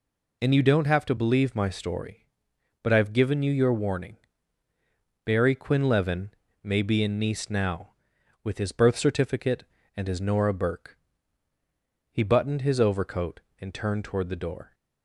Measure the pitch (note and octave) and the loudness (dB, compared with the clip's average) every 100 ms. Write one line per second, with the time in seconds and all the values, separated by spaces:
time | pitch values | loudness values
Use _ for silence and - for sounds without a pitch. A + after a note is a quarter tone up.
0 | _ _ _ _ B2+ C#3 C3 D3 D3 D3+ | _ _ _ _ 2 4 4 2 2 0
1 | - A#2+ A#2 C3 C3+ G#2+ G2 - F2 F2 | 0 -2 2 2 0 0 -2 -4 -6 -6
2 | - - _ _ _ _ _ _ A2+ A2 | -8 -16 _ _ _ _ _ _ 2 2
3 | G#2 A2 B2+ D3 C#3+ C#3 C3 A2+ G#2 F#2 | 4 2 2 2 0 2 0 0 -2 -4
4 | F2 - _ _ _ _ _ _ _ _ | -8 -18 _ _ _ _ _ _ _ _
5 | _ _ - A2 B2+ C3 - C#3+ C3+ G#2+ | _ _ -2 2 2 0 -2 0 4 2
6 | F#2 F2+ G2+ _ _ _ G#2 G2+ G2+ G#2+ | 2 -4 -6 _ _ _ -2 -2 2 0
7 | G#2+ G#2 A2 G#2+ - G2+ F#2+ E2+ - _ | 0 -2 -2 -4 -4 -2 -2 -4 -10 _
8 | _ _ _ _ A2 - G2 - A#2 - | _ _ _ _ -8 -4 -6 4 4 4
9 | D3 - C3 - B2+ B2 - _ _ - | 0 0 -2 -2 -4 -4 -8 _ _ -8
10 | F#2+ F2+ G2 G#2 G#2 F#2+ F2+ F2 - _ | -6 -4 0 2 0 0 -4 -4 -16 _
11 | _ _ _ _ _ _ _ _ _ _ | _ _ _ _ _ _ _ _ _ _
12 | _ - G#2 A#2+ C3+ C#3+ C#3 B2+ A2 G2 | _ -6 2 2 2 -4 -2 2 2 2
13 | F#2 F#2 F2 - _ _ F#2+ - G#2+ G#2 | -4 -4 -6 -8 _ _ -14 -6 -4 -4
14 | - G2 F2+ F2+ E2+ D#2 - _ _ _ | -4 -6 -4 -6 -8 -10 -16 _ _ _